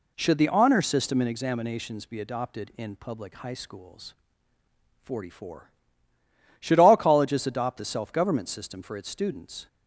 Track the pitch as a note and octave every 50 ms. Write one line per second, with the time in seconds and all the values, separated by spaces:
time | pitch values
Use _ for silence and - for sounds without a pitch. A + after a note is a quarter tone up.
0 | _ _ _ - - - D#3+ D3 D3+ - - G3 A#3 C4+ C#4 G#3 D3 - - C3+
1 | - - C3+ B2+ B2 A#2+ A#2 A2+ C3+ C3 B2+ A#2 A2+ A#2 A#2 A2+ - - A2+ G#2
2 | - _ A#2 G#2+ G#2 - B2 A#2 B2 - - A2+ G2+ - - - A#2 G#2+ G2+ _
3 | - B2+ A#2 A2 G#2+ F#2+ - - - B2 B2 - - _ - F#2+ F#2 F2+ - -
4 | - - _ _ _ _ _ _ _ _ _ _ _ _ _ _ _ _ _ _
5 | _ - C3 A2 F#2+ F2 - - G#2+ F2+ D#2+ - - _ _ _ _ _ _ _
6 | _ _ _ _ _ _ _ _ _ _ _ _ - - E3 D#3+ E3+ F#3 A3+ D#3
7 | - E3 D3+ D3 C#3+ C3+ C#3+ C3+ - C3+ A#2+ B2+ B2 B2+ - - G#2+ - - A#2+
8 | G#2 - - D#3+ F3+ G3+ F3 A#2+ F2+ - - A2 G2+ - - F#2+ F#2 - G#2+ G2+
9 | G2 - - - G3 G3+ C#3+ F2+ E2+ - - - - _ _ _ _